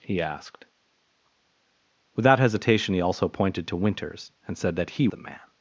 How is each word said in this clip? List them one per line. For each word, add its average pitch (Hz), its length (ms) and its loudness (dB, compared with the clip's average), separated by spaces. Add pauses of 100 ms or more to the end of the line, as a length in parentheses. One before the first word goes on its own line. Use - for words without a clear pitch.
he 90 200 -4
asked. 76 440 -10 (1500)
Without 131 240 6
hesitation 110 540 2
he 90 80 2
also 92 260 0
pointed 92 400 -2
to - 80 -6
Winters 87 560 -4 (160)
and 90 100 -8
said 87 180 -2
that 85 160 -4
he 139 160 0
the 90 100 -4
man. - 240 -16 (180)